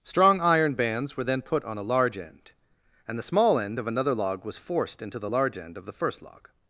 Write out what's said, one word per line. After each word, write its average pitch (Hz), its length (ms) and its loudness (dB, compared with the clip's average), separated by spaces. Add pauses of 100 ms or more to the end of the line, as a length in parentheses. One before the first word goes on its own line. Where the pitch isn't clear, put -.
Strong 190 380 4
iron 160 320 4
bands 120 420 0
were 131 80 -4
then 131 180 0
put - 220 -2
on 107 140 -8
a 101 60 -6
large 120 340 2
end, 78 360 -16 (540)
and 113 120 -6
the 113 40 -6
small 196 380 4
end 107 200 -4
of 113 100 -4
another 131 260 0
log 95 320 -2
was 107 120 -10
forced - 440 -4
into 113 160 -10
the 104 120 -6
large 123 280 0
end 85 220 -12
of 92 80 -16
the 101 60 -10
first - 300 -6
log. - 280 -20 (200)